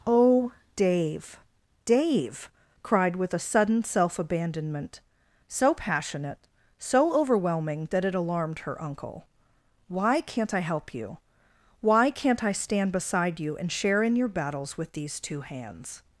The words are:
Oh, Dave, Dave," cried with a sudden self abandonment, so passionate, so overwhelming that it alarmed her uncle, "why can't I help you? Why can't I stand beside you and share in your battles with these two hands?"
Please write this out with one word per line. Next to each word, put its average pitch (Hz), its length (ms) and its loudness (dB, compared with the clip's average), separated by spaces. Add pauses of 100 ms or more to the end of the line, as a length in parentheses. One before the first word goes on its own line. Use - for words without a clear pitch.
Oh, 247 440 6 (240)
Dave, 175 640 0 (460)
Dave," 240 640 2 (320)
cried 185 340 2
with 185 180 -2
a 175 60 -2
sudden 220 440 2
self 180 340 0
abandonment, 156 840 -4 (480)
so 269 260 2
passionate, 147 640 -6 (400)
so 302 340 4
overwhelming 170 800 0
that 185 140 0
it 190 100 0
alarmed 170 440 -2
her - 220 -8
uncle, 143 460 -10 (600)
"why 214 340 0
can't 220 320 -4
I 190 80 0
help 160 320 -6
you? 110 260 -10 (640)
Why 220 280 6
can't 254 340 0
I 208 80 0
stand 196 400 -2
beside 175 480 -2
you 151 180 -6
and 170 140 -4
share 202 300 2
in 233 140 2
your 247 120 0
battles 143 500 -6
with 160 160 -8
these 147 260 -8
two 147 220 -8
hands?" 110 600 -14 (180)